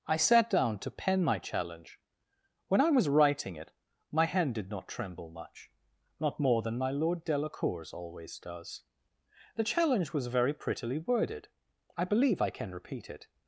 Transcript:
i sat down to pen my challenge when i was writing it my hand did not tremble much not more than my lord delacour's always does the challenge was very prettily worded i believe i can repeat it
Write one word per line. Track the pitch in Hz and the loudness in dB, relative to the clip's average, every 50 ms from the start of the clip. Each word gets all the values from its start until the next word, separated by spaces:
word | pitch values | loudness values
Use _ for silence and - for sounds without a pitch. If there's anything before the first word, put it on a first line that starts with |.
| _ | _
i | - 160 | -2 0
sat | 156 - - 240 233 220 226 | 2 4 6 6 6 6 4
down | - 170 135 117 107 101 | 4 4 4 2 0 -2
to | - 123 | -4 -8
pen | - - - - 190 190 180 | -8 -2 0 0 2 2 2
my | 135 107 92 | 2 2 0
challenge | - - - 98 87 87 85 82 85 - - _ _ _ _ _ _ _ _ _ _ _ _ _ _ | -2 -4 -4 -2 -2 -4 -6 -12 -14 -20 -20 _ _ _ _ _ _ _ _ _ _ _ _ _ _
when | _ 190 214 | _ 2 4
i | 294 339 | 4 4
was | 294 262 180 147 | 4 4 4 4
writing | 139 151 147 143 143 - - 98 85 | 6 6 6 4 4 0 -6 -8 -8
it | 76 80 - _ _ _ _ _ _ _ _ | -8 -10 -12 _ _ _ _ _ _ _ _
my | - 156 165 | 0 0 0
hand | 156 - 185 170 139 110 | 2 2 2 2 2 0
did | 113 98 92 | -2 -4 -4
not | 107 95 - | -6 -8 -8
tremble | - - - 110 92 87 82 85 82 | -8 -8 -6 -6 -6 -6 -10 -10 -10
much | 82 82 80 - _ - - _ _ _ _ _ _ _ _ _ _ _ | -10 -12 -12 -12 _ -20 -20 _ _ _ _ _ _ _ _ _ _ _
not | 156 147 - - | -2 -2 0 2
more | 143 135 120 113 | 2 4 4 2
than | 104 113 113 | 2 -2 -2
my | 120 131 131 | -2 -2 -2
lord | 139 143 156 165 175 170 - | 0 0 0 0 0 -2 -2
delacour's | - 151 143 147 151 - - - 131 90 82 82 - | -2 0 0 -2 -4 -4 -2 -2 -2 -2 -4 -8 -10
always | - 85 87 85 82 85 82 82 - | -10 -8 -8 -8 -10 -10 -12 -12 -14
does | - - 90 87 85 85 - - - _ _ _ _ _ _ _ _ _ _ _ - - - _ | -12 -10 -10 -10 -10 -10 -12 -16 -16 _ _ _ _ _ _ _ _ _ _ _ -20 -20 -12 _
the | - 220 | -4 -4
challenge | - - 330 339 311 262 202 170 - - | -2 0 2 2 4 4 2 2 0 -2
was | 147 123 | -2 -2
very | 123 120 127 123 135 147 | 2 2 2 2 2 0
prettily | - - 127 110 - - 117 127 156 | -2 -2 -2 -2 -2 -2 -4 -4 -4
worded | 170 - 247 226 165 - 80 76 - _ _ _ _ _ _ _ _ _ _ | 0 0 2 2 2 -2 -4 -10 -10 _ _ _ _ _ _ _ _ _ _
i | - | -6
believe | 180 180 208 233 269 277 190 - | -2 2 2 4 4 4 4 2
i | 208 196 | 0 -2
can | - - 113 98 | 0 -4 -6 -6
repeat | 92 90 - - - - - - | -6 -8 -8 -8 -10 -8 -8 -10
it | 76 - - _ _ _ _ | -12 -12 -14 _ _ _ _